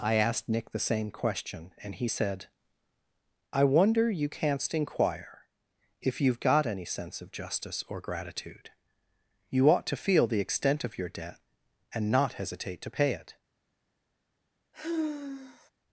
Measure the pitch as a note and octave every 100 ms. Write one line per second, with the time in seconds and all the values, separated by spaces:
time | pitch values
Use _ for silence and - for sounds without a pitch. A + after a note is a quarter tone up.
0 | G#2+ A2+ A2 A2+ - A2+ - A2 - A2
1 | G#2 - A#2+ G2 - E2+ F2 - G#2 F#2+
2 | A#2+ - G2+ G2 - _ _ _ _ _
3 | _ _ _ _ _ C3+ C#3+ C#3+ G#3 A3+
4 | A#3 F3+ D3 - D3+ C3+ - D#3 D3 -
5 | G2 E2 F2 - _ _ _ _ _ _
6 | C3 - C#3 A#2+ C3 D3 C3+ F#2+ F2 -
7 | F2 - F2 - F#2 - F#2 - - F#2+
8 | - F2 F2 - E2 E2 - _ _ _
9 | _ _ _ _ _ C3 C3+ F3+ - -
10 | - F3+ A#2 A2 F#2+ - C#3 D3 A#2 -
11 | F2+ - E2+ - _ _ _ _ _ A2+
12 | G#2 B2+ C3+ - F#2+ F2+ G#2+ F2+ A#2+ -
13 | C#3+ F2 - - _ _ _ _ _ _
14 | _ _ _ _ _ _ _ - E4 E4
15 | D#4 D4 C#4 C4+ C4 B3+ _ _ _